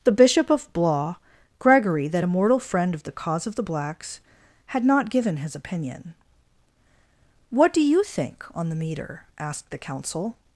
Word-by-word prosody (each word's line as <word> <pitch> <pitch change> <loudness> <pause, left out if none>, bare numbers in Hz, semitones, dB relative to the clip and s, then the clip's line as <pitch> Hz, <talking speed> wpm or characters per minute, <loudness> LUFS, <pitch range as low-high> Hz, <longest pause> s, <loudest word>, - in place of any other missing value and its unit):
The 250 - +5
Bishop 255 +8 +6
of 300 -2 +1
Blois, 165 -1 0 0.4
Gregory, 200 - +5
that 175 +3 -1
immortal 190 +8 +3
friend 180 -8 -1
of 150 - -12
the - - -10
cause 165 0 -4
of 220 -2 -7
the 245 - -1
blacks, 155 -6 -7 0.5
had 260 -2 -2
not 275 -3 +4
given 220 -8 0
his 150 +1 -8
opinion. 155 0 -9 1.4
"What 315 +8 +5
do 330 - +3
you 310 +6 +5
think 415 - -7
on 170 0 -5
the 160 - -5
meter?" 160 -1 -7 0.2
asked 150 -1 -8
the - - -10
council. 165 - -7
180 Hz, 165 wpm, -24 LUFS, 160-255 Hz, 1.4 s, Bishop